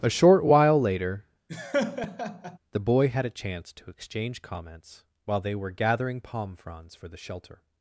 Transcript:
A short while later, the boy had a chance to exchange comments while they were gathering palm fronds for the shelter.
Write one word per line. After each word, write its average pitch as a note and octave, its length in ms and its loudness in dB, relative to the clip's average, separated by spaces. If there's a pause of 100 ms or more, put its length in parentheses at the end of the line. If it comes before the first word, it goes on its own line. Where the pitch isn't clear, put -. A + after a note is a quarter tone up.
A A#2+ 60 2
short E3+ 340 8
while D3+ 380 6
later, F#2+ 440 -2 (1500)
the G#2 80 -2
boy B2 280 2
had B2+ 180 -2
a A#2 40 -6
chance F2+ 440 -10
to - 140 -20
exchange A2+ 540 -10
comments E2 640 -16 (200)
while G2+ 160 -2
they G#2 140 -4
were G2 160 -6
gathering A#2 500 -2
palm G2+ 360 -10
fronds E2 400 -18
for F2+ 120 -18
the E2 80 -16
shelter. - 460 -16 (180)